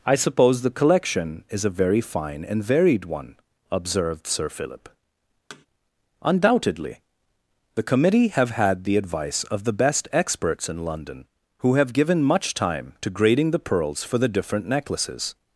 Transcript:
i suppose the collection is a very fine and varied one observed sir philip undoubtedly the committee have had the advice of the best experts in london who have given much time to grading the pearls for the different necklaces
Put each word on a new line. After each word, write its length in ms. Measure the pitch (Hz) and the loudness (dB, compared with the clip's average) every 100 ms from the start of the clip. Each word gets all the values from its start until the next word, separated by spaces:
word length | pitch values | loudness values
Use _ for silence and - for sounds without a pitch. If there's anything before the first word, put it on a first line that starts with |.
i 100 | - | 2
suppose 480 | 139 - - 127 123 | 2 2 4 4 4
the 140 | 123 - | -2 2
collection 640 | 147 180 - - 82 80 _ | 4 4 2 -4 -4 -10 _
is 140 | 104 | -4
a 60 | 104 | -2
very 320 | 92 92 107 | 2 2 2
fine 420 | - - 76 73 | 0 -6 -6 -10
and 200 | - 110 | -6 -4
varied 420 | 104 143 180 113 | 0 4 4 2
one 300 | 87 78 64 - _ _ _ | -2 -8 -10 -20 _ _ _
observed 540 | 92 87 98 82 80 | -6 -2 -2 -2 -4
sir 240 | - - 78 | -6 -4 -6
philip 400 | - 67 65 - _ _ _ _ _ _ - _ _ _ _ _ _ | -6 -10 -12 -20 _ _ _ _ _ _ -20 _ _ _ _ _ _
undoubtedly 800 | - 185 202 247 - 80 69 - _ _ _ _ _ _ _ - | 0 4 4 4 0 -4 -10 -12 _ _ _ _ _ _ _ -6
the 80 | |
committee 440 | - 127 175 226 233 | 0 2 4 4 2
have 220 | 147 123 | 2 0
had 340 | 113 101 92 | 2 0 2
the 120 | 95 101 | 0 0
advice 480 | 95 82 73 - | 0 -6 -4 -6
of 200 | - 104 | -6 -4
the 80 | 107 | -4
best 360 | 101 131 143 - | 0 0 0 -2
experts 560 | 156 180 - 85 76 - | -2 -2 -2 -2 -4 -6
in 160 | 82 | -6
london 420 | 82 78 71 65 65 _ _ _ | -6 -8 -10 -14 -18 _ _ _
who 160 | 127 | 2
have 180 | 135 131 | 2 2
given 300 | 120 147 175 | 2 2 2
much 320 | 139 180 - | 2 2 -2
time 400 | - 95 78 64 - | -4 -2 -4 -8 -8
to 80 | 107 | -8
grading 400 | 92 110 123 160 | 2 4 4 2
the 80 | 156 | -2
pearls 440 | - 95 76 76 | -2 -2 0 -6
for 160 | - 120 | -4 0
the 100 | 123 | 0
different 380 | 98 - 98 85 | -2 -2 -6 -2
necklaces 680 | 139 - 85 - 60 - - _ | -4 -4 -6 -6 -8 -10 -12 _